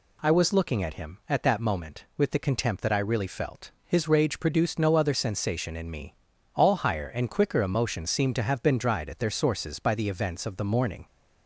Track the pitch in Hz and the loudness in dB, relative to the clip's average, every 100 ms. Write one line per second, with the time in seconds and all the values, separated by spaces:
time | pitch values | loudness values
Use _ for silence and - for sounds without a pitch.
0 | _ _ 151 170 175 196 - 113 85 - | _ _ 4 4 4 2 2 0 0 -4
1 | 80 90 - 143 139 110 113 95 80 - | -10 -12 -2 2 2 2 0 -2 -4 -14
2 | - - 143 156 - 127 123 98 113 104 | -16 -2 0 0 0 0 0 0 0 0
3 | 104 113 98 - 85 - - _ _ 175 | 2 -2 -2 -6 -8 -8 -20 _ _ 0
4 | 156 156 151 - 160 151 170 - 160 160 | 4 4 4 0 0 2 2 2 4 4
5 | 147 135 117 101 - 85 - 82 82 78 | 2 0 -2 -2 -2 -4 -6 -6 -6 -8
6 | - _ _ _ _ - 165 196 127 80 | -10 _ _ _ _ 2 2 4 -2 -2
7 | 71 120 123 - 208 139 95 101 117 - | -4 -4 -2 0 2 2 2 0 0 -4
8 | 82 - 135 123 110 135 151 127 123 98 | -4 0 0 0 -2 0 2 2 0 -2
9 | 76 - 107 - 139 101 76 71 123 107 | -6 -4 -4 0 0 -2 -6 -4 -2 0
10 | 104 92 95 82 117 92 101 117 123 - | -2 -2 -4 -4 -8 -4 0 0 0 -6
11 | - _ _ _ | -16 _ _ _